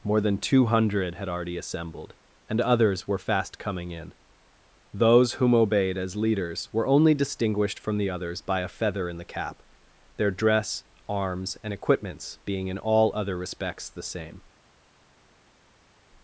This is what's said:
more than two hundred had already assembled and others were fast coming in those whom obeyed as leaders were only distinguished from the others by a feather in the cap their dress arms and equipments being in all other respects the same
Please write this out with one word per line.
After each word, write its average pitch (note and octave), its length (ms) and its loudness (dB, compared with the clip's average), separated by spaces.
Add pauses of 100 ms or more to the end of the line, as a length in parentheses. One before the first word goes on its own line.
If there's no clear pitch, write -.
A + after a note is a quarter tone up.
more G#2 180 2
than G2+ 180 0
two C3 260 4
hundred G#2 500 2
had F#2+ 140 -8
already F2 280 -6
assembled E2 580 -10 (340)
and A2+ 100 0
others A2+ 480 2
were G2 120 -2
fast - 400 -4
coming F2 320 -6
in E2 220 -10 (800)
those A#2 420 6
whom B2 200 2
obeyed G2+ 440 4
as F#2 180 -6
leaders G2+ 560 -2
were A2 160 0
only D#3 260 6
distinguished G#2+ 680 0
from G#2 180 -2
the G2+ 120 0
others F2 320 -6
by F#2+ 200 -2
a F2+ 60 -4
feather G2 400 -2
in E2+ 100 -6
the E2+ 80 -10
cap D#2+ 360 -8 (560)
their G#2 140 2
dress G#2+ 520 0 (240)
arms F#2+ 560 -4
and A2 80 -6
equipments G2 720 -4
being F#2+ 220 -2
in F#2 120 -4
all A2 340 4
other G2 240 -4
respects F2+ 520 -8
the - 140 -12
same E2 380 -12 (1800)